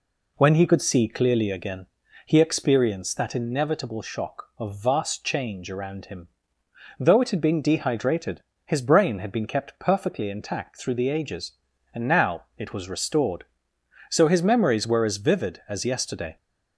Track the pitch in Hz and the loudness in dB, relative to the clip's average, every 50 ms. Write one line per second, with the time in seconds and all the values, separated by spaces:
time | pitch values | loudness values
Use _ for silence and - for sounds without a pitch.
0 | _ _ _ _ _ _ _ _ 139 147 156 156 175 - - - - - - 131 | _ _ _ _ _ _ _ _ 4 6 6 6 6 6 4 2 2 2 2 2
1 | 110 107 - - 127 123 123 117 107 101 95 92 - 101 95 95 92 _ _ _ | 2 2 0 0 2 2 2 2 0 0 -2 -4 -6 -8 -8 -8 -12 _ _ _
2 | _ _ _ - _ - 151 156 160 160 - - - 151 135 135 123 113 101 95 | _ _ _ -20 _ 4 4 4 4 4 0 -2 2 4 4 6 4 2 0 -4
3 | 92 - - - 123 110 - 127 120 117 123 139 151 151 156 - - 117 113 110 | -8 -8 -4 -4 -4 -4 -2 -4 -4 -2 -2 -2 -2 -2 -2 -6 -6 -8 -8 -10
4 | - - - - 95 - _ - - _ _ - 117 101 98 101 104 123 139 156 | -10 -8 -6 -6 -6 -6 _ -16 -18 _ _ -8 -8 -8 -8 -2 0 2 2 2
5 | 165 - - - - - - 147 131 113 101 92 87 98 95 95 98 98 98 98 | 0 -4 -8 -6 -4 -4 -4 -2 -4 -4 -8 -8 -10 -10 -8 -8 -8 -8 -10 -12
6 | - - 101 90 85 _ _ _ _ _ _ _ _ _ _ - - - - _ | -12 -12 -14 -14 -14 _ _ _ _ _ _ _ _ _ _ -20 -20 -20 -10 _
7 | 131 147 196 240 254 - 214 160 143 156 165 160 - 151 156 156 - 131 120 107 | 4 4 4 4 4 0 -2 0 0 0 0 2 2 0 0 0 0 -4 -4 0
8 | - 127 160 165 - - 87 - _ _ _ _ _ - 165 139 123 117 151 196 | -2 -2 -2 -2 -4 -8 -8 -8 _ _ _ _ _ -6 -4 -4 2 4 4 4
9 | 208 151 107 90 95 104 - 117 110 - - 143 - - _ _ - - 196 190 | 4 2 -4 -6 -8 -6 -4 -4 -6 -2 -4 -6 -6 -6 _ _ 0 0 0 0
10 | - 180 - - 110 101 98 104 - - 175 127 95 _ _ - - 131 123 120 | -2 -6 -6 -4 -6 -6 -6 -8 -8 -8 -8 -8 -8 _ _ -8 -4 -4 -2 0
11 | 123 131 147 160 151 - 90 82 - - _ _ _ _ _ _ _ _ _ 120 | -2 -2 -2 -4 -6 -6 -8 -10 -10 -14 _ _ _ _ _ _ _ _ _ -6
12 | 117 127 165 180 131 95 85 80 _ _ _ - 110 - - 101 90 92 92 - | -2 2 2 2 2 0 -2 -8 _ _ _ -10 -10 -8 -8 -10 -8 -8 -8 -8
13 | - - - 156 139 104 87 - - _ _ _ _ _ _ _ _ _ _ - | -6 0 0 0 2 0 -2 -6 -12 _ _ _ _ _ _ _ _ _ _ -20
14 | - _ - - 165 147 180 175 165 202 240 247 202 143 113 107 101 110 117 117 | -14 _ 2 4 4 6 4 2 4 2 4 4 4 4 2 2 2 0 2 2
15 | 113 107 95 98 101 143 196 180 117 92 82 - _ - 104 98 - 120 127 120 | 2 0 -2 -2 0 0 0 0 -2 -8 -8 -12 _ -10 -8 -6 -4 -4 -4 -4
16 | - - 107 92 87 80 76 _ _ _ _ _ _ _ _ | -6 -8 -8 -8 -8 -10 -10 _ _ _ _ _ _ _ _